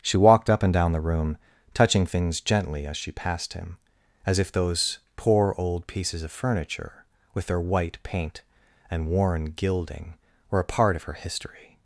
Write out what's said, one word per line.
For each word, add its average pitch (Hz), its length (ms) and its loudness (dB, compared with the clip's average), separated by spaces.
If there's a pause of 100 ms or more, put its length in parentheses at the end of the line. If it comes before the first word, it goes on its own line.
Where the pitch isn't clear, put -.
She - 160 -2
walked 110 320 8
up 107 140 4
and 95 100 4
down 85 180 4
the 82 100 0
room, 80 360 -2 (360)
touching 107 320 4
things 87 360 -2
gently 76 440 -2
as 73 120 -8
she - 140 -10
passed - 420 -6
him, 87 240 -12 (480)
as 95 140 2
if 95 120 -2
those 87 480 -2 (160)
poor 104 420 2
old 87 300 -4
pieces 87 360 -6
of 78 80 -10
furniture, - 760 -6 (280)
with 95 140 -6
their 87 140 -2
white 90 420 -2
paint 82 380 -6 (480)
and 82 180 -4
worn 85 480 0
gilding, 87 600 -4 (340)
were 98 100 0
a 90 60 0
part 104 300 2
of 78 80 -10
her 76 100 -12
history. - 720 -14